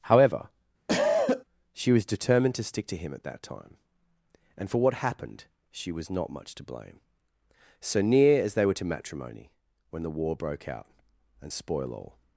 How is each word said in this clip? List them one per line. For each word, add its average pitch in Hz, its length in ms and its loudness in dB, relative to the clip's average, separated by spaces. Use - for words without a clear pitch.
However, 117 460 6
she - 180 0
was 113 140 6
determined 127 500 2
to 113 80 -6
stick - 240 -8
to - 100 -8
him 76 160 -10
at - 100 -16
that 67 180 -12
time; - 360 -16
and 98 120 -8
for 117 100 0
what 123 160 2
happened - 500 -6
she - 220 -10
was 82 180 -8
not 92 200 -4
much - 260 -14
to - 80 -16
blame, 58 360 -16
so - 220 0
near 135 420 6
as 104 100 -4
they 104 120 4
were 98 80 4
to - 100 -4
matrimony 64 720 -8
when 82 120 -8
the 82 80 -6
war 80 260 -4
broke 73 340 -8
out 57 200 -12
and 73 120 -12
spoil 67 420 -6
all.' 50 240 -16